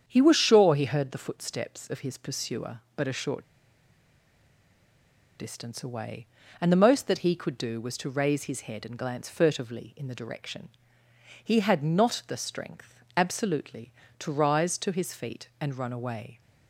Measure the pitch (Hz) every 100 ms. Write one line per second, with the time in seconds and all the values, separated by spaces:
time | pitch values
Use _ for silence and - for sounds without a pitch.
0 | _ 247 294 311 - 214 190 143 131 147
1 | 131 147 - - - 120 113 - - -
2 | 135 - - - - 117 - 113 _ -
3 | 135 131 - 131 - _ _ _ _ _
4 | _ _ _ _ _ _ _ _ _ _
5 | _ _ _ - 117 - 117 - 135 120
6 | 110 117 - _ - - 175 180 208 277
7 | - 190 175 175 - 127 120 113 120 -
8 | 147 131 143 143 - 131 - 107 113 117
9 | 127 123 - - 165 151 117 117 113 -
10 | 135 120 113 - - - - _ _ _
11 | _ _ - - - 226 202 175 151 170
12 | 240 - - 131 - - - - - _
13 | _ - 180 - 214 147 - 113 117 _
14 | _ _ - 143 147 151 175 - - 175
15 | 175 - 117 123 - _ 147 131 123 120
16 | 123 113 117 120 _ _